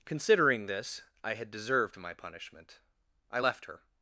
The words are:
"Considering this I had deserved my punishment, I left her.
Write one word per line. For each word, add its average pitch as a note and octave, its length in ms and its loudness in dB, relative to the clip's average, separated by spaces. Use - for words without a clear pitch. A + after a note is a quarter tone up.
"Considering D3 600 4
this G2 380 -6
I A2 120 -2
had A2 160 -10
deserved A2 460 0
my F2 160 -10
punishment, E2 680 -16
I A#2+ 100 -2
left B2+ 280 2
her. - 180 -16